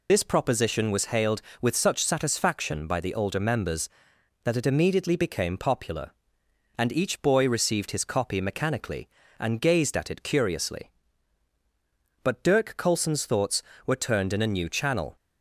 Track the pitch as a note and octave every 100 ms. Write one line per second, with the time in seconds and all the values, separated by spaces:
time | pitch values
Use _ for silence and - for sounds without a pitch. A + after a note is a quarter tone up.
0 | - G#3 - E3 C#3+ A2+ A2+ - A2 G2+
1 | - A#2 A2 G#2+ - - A#2+ - G#3 -
2 | - D#3+ D3+ - F#3 D#3 - D2+ D#2 F2
3 | F2+ A2 G2+ F#2+ G#2 A#2 F2 D#2+ - _
4 | _ _ _ _ - A#2+ C3+ C#3 F3+ F#3+
5 | E3+ F3 F3 - F2 F#2 - B2+ - D#2+
6 | - _ _ _ _ _ _ - A#2+ C3
7 | F#3+ - C#3+ C3 C3 A#2 - G#2+ G2 G2+
8 | - C3+ A#2+ G2 F#2+ - D#3 C3 - C2+
9 | - _ _ _ A2+ A2+ D#3+ E3+ C#3+ F2
10 | - - - D3 A2 D#2 - - - _
11 | _ _ _ _ _ _ _ _ _ _
12 | _ _ C3 A#2+ F3 G#3 A3 - F3 E3+
13 | E3 D3+ - G#2 G2+ - - - - C3
14 | - G#2+ F#2+ G2+ A2 G2 E2 - C#3+ A#2
15 | C#2+ - _ _